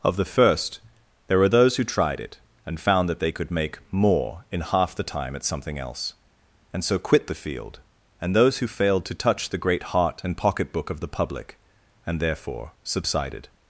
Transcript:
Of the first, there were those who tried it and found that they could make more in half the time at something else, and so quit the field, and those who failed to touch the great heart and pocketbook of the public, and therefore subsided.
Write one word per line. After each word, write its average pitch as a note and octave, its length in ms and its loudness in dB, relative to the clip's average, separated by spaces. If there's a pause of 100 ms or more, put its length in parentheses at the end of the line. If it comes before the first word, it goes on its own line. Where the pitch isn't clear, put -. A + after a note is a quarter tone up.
Of F2+ 140 2
the F#2+ 80 0
first, - 540 2 (480)
there F#2+ 100 2
were F#2+ 120 6
those B2 260 6
who C3+ 80 0
tried E2 360 -2
it - 200 -12 (260)
and D#2+ 140 -6
found F#2 280 2
that E2+ 120 -2
they E2 120 0
could D#2+ 200 -6
make D#2+ 260 -2 (140)
more E2+ 600 2
in F2 100 -4
half F#2 340 0
the - 80 -4
time C#2 320 -6
at C#2 100 -8
something D2+ 320 -4
else, B1+ 380 -8 (580)
and F2+ 100 -4
so G2 140 0
quit - 300 4
the F#2 80 -4
field, A#1+ 460 -10 (380)
and F#2 160 -2
those B2 220 6
who B2 100 -2
failed G2 380 0
to - 80 -8
touch - 380 0
the F#2+ 80 -4
great F2+ 240 0
heart F2 420 0
and F2+ 140 -4
pocketbook F#2 500 -2
of D#2 120 -8
the D#2+ 80 -6
public, C#2 500 -6 (480)
and E2+ 120 -2
therefore D2 540 -4 (100)
subsided. C2+ 680 -4 (180)